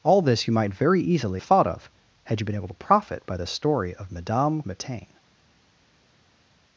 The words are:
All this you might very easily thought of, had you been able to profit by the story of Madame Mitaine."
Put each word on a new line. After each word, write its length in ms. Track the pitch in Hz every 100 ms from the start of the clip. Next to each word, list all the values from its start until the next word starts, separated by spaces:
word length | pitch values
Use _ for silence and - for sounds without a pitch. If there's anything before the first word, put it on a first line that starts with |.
All 180 | 151 196
this 260 | 151 113 -
you 60 |
might 200 | 113 104
very 280 | 95 139 190
easily 400 | 156 170 113 92
thought 260 | - 190 123
of, 220 | 82 - _ _ _
had 140 | - 107
you 60 |
been 100 | 107
able 140 | 104 101
to 40 |
profit 540 | - - 208 208 - -
by 100 |
the 120 | 90 87
story 480 | - 147 143 90
of 160 | 90 92
Madame 500 | 87 87 117 147 156
Mitaine." 500 | 143 87 - 117 - _ _ _ _ _ _ _ _ _ _ _ _ _ _ _ _